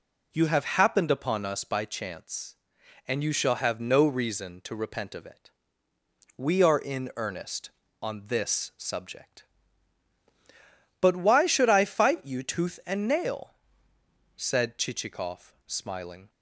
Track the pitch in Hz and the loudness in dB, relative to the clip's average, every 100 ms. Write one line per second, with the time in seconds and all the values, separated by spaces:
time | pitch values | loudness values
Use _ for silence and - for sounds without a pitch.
0 | _ _ _ 156 160 151 - - 214 202 | _ _ _ 0 2 2 2 4 4 4
1 | 156 139 131 107 101 98 - 104 110 - | 2 0 0 -2 -2 -6 -4 -4 -4 -8
2 | 101 82 - - - _ _ _ _ - | -8 -10 -12 -12 -12 _ _ _ _ -18
3 | - 139 151 143 135 120 127 113 117 131 | -6 -2 -2 0 0 2 0 -2 2 4
4 | 151 127 117 98 92 90 - 110 107 - | 4 2 -4 -4 -10 -12 -10 -8 -6 -6
5 | 98 87 82 - _ _ _ _ _ _ | -8 -10 -14 -20 _ _ _ _ _ _
6 | _ _ _ - 135 185 175 147 135 135 | _ _ _ -6 0 4 6 4 0 -6
7 | 131 - 107 90 82 - - _ _ _ | -6 -6 -6 -6 -10 -12 -12 _ _ _
8 | 110 107 104 117 101 - - _ - 92 | -8 -8 -4 -2 -2 -4 -6 _ -8 -8
9 | 92 - - - _ _ _ _ _ _ | -8 -18 -20 -20 _ _ _ _ _ _
10 | _ _ _ _ - - - _ _ _ | _ _ _ _ -20 -20 -20 _ _ _
11 | 185 180 185 254 349 - 240 196 196 - | 2 4 4 4 4 4 6 6 4 2
12 | 226 330 143 127 135 - 175 - - 196 | 2 2 -6 -6 -4 -2 -4 -4 -8 -4
13 | 208 311 220 98 - _ _ _ _ _ | -2 0 -2 -6 -10 _ _ _ _ _
14 | _ _ _ - - 127 117 - - 120 | _ _ _ -10 -2 0 -2 -4 -6 -4
15 | 107 - 90 90 - _ _ - 104 92 | -8 -6 -6 -8 -16 _ _ -8 -6 -8
16 | 87 90 98 _ | -8 -12 -20 _